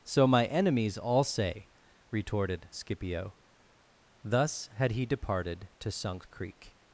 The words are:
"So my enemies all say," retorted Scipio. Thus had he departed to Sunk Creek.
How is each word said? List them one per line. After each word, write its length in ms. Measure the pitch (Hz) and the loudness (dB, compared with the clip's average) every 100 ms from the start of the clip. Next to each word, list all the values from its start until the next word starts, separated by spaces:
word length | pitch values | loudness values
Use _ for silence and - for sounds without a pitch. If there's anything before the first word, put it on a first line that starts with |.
"So 240 | - - 131 | 0 4 6
my 180 | 123 | 6
enemies 520 | 117 156 190 127 110 95 | 4 2 2 2 0 -2
all 260 | 113 127 | 0 2
say," 440 | 139 - 95 101 - - _ _ _ | 2 0 -2 -4 -14 -20 _ _ _
retorted 580 | 110 98 104 95 87 - | -4 -2 -2 -2 -4 -8
Scipio. 640 | - - 101 90 85 92 - _ _ _ _ _ _ _ _ | -16 -8 -6 -4 -6 -6 -14 _ _ _ _ _ _ _ _
Thus 460 | 107 120 151 - - 107 | 0 2 2 -2 -10 -2
had 160 | 131 | 0
he 140 | 113 120 | 0 0
departed 640 | 139 - 95 87 87 - _ | -2 0 -2 -2 -6 -10 _
to 120 | 110 | -8
Sunk 380 | - 104 92 - | -4 -6 -6 -12
Creek. 440 | - 92 - - _ _ | -10 -10 -10 -20 _ _